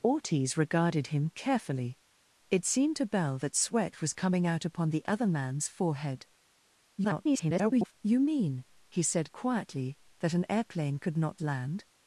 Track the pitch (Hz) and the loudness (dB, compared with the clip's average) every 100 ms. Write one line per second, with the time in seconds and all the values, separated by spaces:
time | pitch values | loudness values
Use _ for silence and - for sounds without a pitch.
0 | 226 302 - 147 131 - 151 170 170 156 | 2 0 0 0 0 -2 0 2 2 0
1 | 131 147 156 - 269 262 - 131 123 - | -2 -2 -2 -4 -2 -2 0 -4 -4 -8
2 | _ _ _ _ _ 185 - 254 294 311 | _ _ _ _ _ 0 2 2 2 0
3 | 233 202 151 135 143 - - 233 185 - | 0 0 0 0 -2 0 0 0 -2 -2
4 | 151 - 190 180 175 165 165 - 165 156 | -4 0 2 2 2 0 -2 -2 0 0
5 | - 208 220 156 131 139 - - 180 139 | -2 0 2 0 -2 -4 -6 -2 -2 0
6 | 147 131 - _ _ _ _ _ _ - | -4 -6 -10 _ _ _ _ _ _ -4
7 | 202 151 311 269 156 175 214 247 - _ | -2 0 0 2 2 2 2 2 0 _
8 | 208 247 285 302 170 127 - - - 175 | 0 2 2 2 0 -2 -10 -20 -6 -2
9 | 165 170 147 - 254 233 180 139 131 143 | 0 0 -2 -4 -2 -2 -2 -6 -6 -8
10 | - - 170 175 180 202 226 170 143 139 | -20 -4 0 2 2 0 0 -2 -2 -2
11 | 175 156 156 - 151 135 127 190 - _ | -2 0 0 -2 -4 -2 -4 -6 -8 _